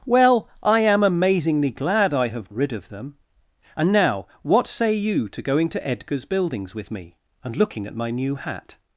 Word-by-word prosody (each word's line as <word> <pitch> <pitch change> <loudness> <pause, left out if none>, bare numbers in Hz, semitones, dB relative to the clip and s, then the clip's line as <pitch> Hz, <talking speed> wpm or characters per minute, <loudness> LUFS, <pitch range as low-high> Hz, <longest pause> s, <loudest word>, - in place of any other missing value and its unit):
"'Well, 250 -2 +5
I 215 +2 +5
am 205 -2 +4
amazingly 170 -6 +2
glad 190 - +1
I 125 -3 +1
have 110 -4 -9
rid 135 +5 -1
of 110 -4 -8
them! 130 +8 -12 0.6
And 165 +5 +1
now, 210 0 +2
what - - +3
say 225 -2 0
you 210 - -1
to - - -10
going 150 +4 +1
to - - -6
Edgar's 135 +1 -4
Buildings 170 - -3
with 110 -2 -10
me 90 -6 -11 0.3
and 120 -2 -8
looking 160 - 0
at 105 - -12
my 115 0 -4
new 130 +3 -3
hat? 140 - -10
145 Hz, 185 wpm, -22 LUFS, -, 0.6 s, Well